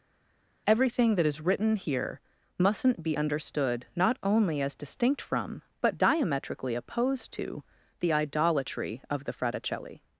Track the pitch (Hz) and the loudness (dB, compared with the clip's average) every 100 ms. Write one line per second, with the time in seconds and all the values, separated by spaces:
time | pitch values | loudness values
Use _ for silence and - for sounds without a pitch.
0 | _ _ _ _ _ _ - 220 254 - | _ _ _ _ _ _ 2 4 4 4
1 | 233 196 151 143 156 - 220 220 - 131 | 2 4 2 2 -2 2 2 0 0 -2
2 | 117 - _ _ _ - 185 214 254 208 | -4 -8 _ _ _ 2 2 4 0 0
3 | 160 151 151 151 - - 135 120 - - | -2 0 0 -2 -4 -2 0 -2 -6 0
4 | 190 254 196 220 190 151 139 - - - | 0 0 0 2 2 0 -4 -4 -12 -2
5 | 240 285 - 127 101 151 _ _ 233 156 | 0 0 -2 -2 -2 -8 _ _ -2 2
6 | 190 320 196 139 - 143 131 117 - - | 2 2 2 0 -4 -6 -4 -4 -4 -2
7 | 254 269 - - - - - _ _ _ | 0 -2 -6 -8 -6 -8 -12 _ _ _
8 | 175 151 151 151 170 156 135 - 87 120 | 0 0 0 2 2 2 -2 -6 -6 -6
9 | - 143 139 - 123 120 - 113 - - | -4 -4 -4 -4 -4 -4 -6 -6 -8 -14
10 | _ | _